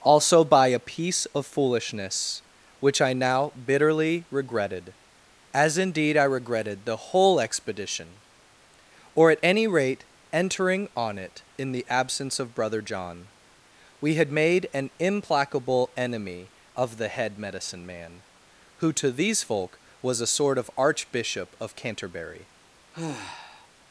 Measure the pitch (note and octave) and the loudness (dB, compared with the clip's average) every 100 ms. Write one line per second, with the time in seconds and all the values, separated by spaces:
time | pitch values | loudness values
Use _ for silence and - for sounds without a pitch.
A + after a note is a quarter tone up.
0 | C3+ D3+ - E3+ D#3 C#3+ C3 A#2+ - - | 8 6 8 6 8 6 6 2 -4 -6
1 | E3+ F3 - D3 C3+ - C3+ A#2 - A2 | -2 -2 -4 -6 -4 0 0 0 -2 -8
2 | F#2+ - - - - _ - - C#3 - | -6 -6 -6 -8 -14 _ -20 0 0 2
3 | C#3 B2+ B2+ C3 D3 C#3 A#2+ C#3 D3+ D#3 | 0 2 2 2 0 -6 -2 2 4 2
4 | D#3 E3+ E3 C#3 C3 A#2 G2+ F#2 F2+ - | 0 -2 -4 -6 -2 -4 -2 -6 -12 -20
5 | _ _ _ _ _ C3 D#3 D#3 F#3+ D#3 | _ _ _ _ _ 2 2 2 -2 0
6 | D3+ D3+ C#3 C3 A#2+ A2+ G#2+ G2+ A2 A2 | 2 4 2 0 -2 -4 -4 -6 -6 -6
7 | - F#3 F#3+ E3+ A2+ - - G2+ F#2+ - | 0 4 6 4 2 -4 -6 -8 -8 -8
8 | E2 F#2+ _ _ _ _ _ _ _ - | -10 -20 _ _ _ _ _ _ _ -20
9 | - - D#3+ D#3 E3+ G3+ A3 E3+ C3 C3+ | -4 6 6 6 4 4 2 2 2 -2
10 | - _ _ D#3+ F#3 - F#3 F#3+ G#3 - | -10 _ _ 0 0 0 0 0 -4 -4
11 | A2+ G2+ F#2 - - - C3+ B2+ - B2+ | -6 -6 -12 -16 -18 -10 -6 -6 -2 0
12 | C3 - C3+ - B2 A#2 A2 A2 G#2+ G2+ | 0 -4 -6 -6 -6 -4 -4 -4 -6 -8
13 | F2+ F2 F#2 _ _ _ _ _ - _ | -8 -12 -18 _ _ _ _ _ -20 _
14 | D3 D#3+ D3+ D3+ D#3 F3+ F3+ C#3 C3+ - | -2 2 2 2 2 2 0 -6 -6 -2
15 | F3 G3+ - D3 C#3 C#3+ B2 B2+ B2+ - | -2 -2 0 0 0 -2 0 0 0 -4
16 | B2 A#2 G2 F2+ F#2+ _ _ - B2+ A2+ | -4 -4 -8 -12 -16 _ _ -4 -4 -4
17 | A2 C3+ A2 G2+ G2+ F#2 - F2+ F2+ F2 | -6 -4 -6 -6 -10 -10 -12 -12 -14 -14
18 | E2+ F2 _ _ _ _ _ _ E3 D3 | -16 -20 _ _ _ _ _ _ -2 0
19 | C#3+ B2 G3+ G#3+ - G#2+ F2+ - - - | -2 0 -2 -2 -2 -4 -4 -12 -20 -6
20 | B2+ A#2 A#2 - C#3+ C3 A#2 - C#3 D3+ | -4 -2 -2 0 2 2 -2 0 0 0
21 | - B2 A2+ G#2 F2+ - A2+ - B2 G#2+ | -4 -6 -4 -6 -10 -12 -12 -10 -10 -8
22 | G2 E2+ D#2+ E2 - _ _ _ _ - | -10 -12 -14 -16 -20 _ _ _ _ -10
23 | D#3+ A#2+ F#2+ - - - - _ _ | -10 -10 -12 -16 -20 -20 -20 _ _